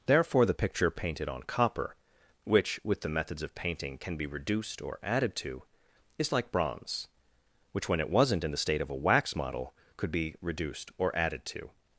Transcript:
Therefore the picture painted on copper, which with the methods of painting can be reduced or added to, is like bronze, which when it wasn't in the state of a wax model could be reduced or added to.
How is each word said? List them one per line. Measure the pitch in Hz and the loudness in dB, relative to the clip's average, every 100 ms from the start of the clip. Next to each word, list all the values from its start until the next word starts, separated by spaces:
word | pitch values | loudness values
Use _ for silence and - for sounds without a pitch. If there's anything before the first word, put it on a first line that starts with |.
Therefore | - 147 170 135 | 6 4 6 6
the | 113 | 6
picture | - 101 - 87 | 4 -2 2 2
painted | - 87 80 71 | 2 -4 -4 -4
on | 65 | -6
copper, | - - 117 - - - _ _ _ _ | -6 2 2 2 -6 -8 _ _ _ _
which | - 104 - - | 4 4 4 -6
with | 104 101 | -2 -2
the | 82 | 0
methods | 78 78 78 | -2 -2 -6
of | 78 | -8
painting | - 87 80 71 67 | -4 -6 -4 -8 -8
can | - | -8
be | 80 | -6
reduced | 73 71 76 110 107 - | -6 -6 -2 -2 -2 -8
or | 69 - | -8 -8
added | - 123 127 - | -2 0 0 -4
to, | 69 65 - _ _ _ _ - | -8 -10 -14 _ _ _ _ -6
is | 151 | 0
like | 131 - | 0 0
bronze, | 92 76 57 - - - _ _ _ _ _ _ | 0 0 -2 -8 -10 -10 _ _ _ _ _ _
which | 98 - | -6 0
when | 85 | 0
it | 78 | 4
wasn't | 95 135 92 | 4 4 2
in | 78 | 0
the | 73 | -2
state | - 76 | 0 0
of | 73 | -2
a | |
wax | 69 78 127 - | 0 4 4 2
model | 80 67 64 64 _ _ - | -6 -4 -6 -8 _ _ -6
could | 90 | -4
be | 82 80 - | -2 -2 -4
reduced | 85 80 80 - - - | -6 -4 -4 -6 -14 -2
or | 90 | -2
added | - 82 67 | 0 -2 -2
to. | - - - _ _ | -10 -10 -12 _ _